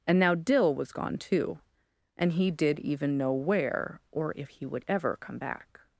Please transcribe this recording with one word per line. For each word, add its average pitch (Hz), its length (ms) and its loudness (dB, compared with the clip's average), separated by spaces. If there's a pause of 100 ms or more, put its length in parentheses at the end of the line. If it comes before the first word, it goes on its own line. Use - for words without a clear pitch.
And 175 120 6
now 180 160 6
Dill 175 380 4
was 135 180 -4
gone, - 260 -4
too, - 420 -2 (580)
and 175 160 0
he 185 180 2
did 151 280 0
even 143 380 -2
know 131 160 0
where, 143 680 -2 (100)
or 156 240 -4
if 139 160 -10
he - 160 -12
would 123 220 -8
ever 165 320 -2
come - 200 -12
back. - 440 -10 (200)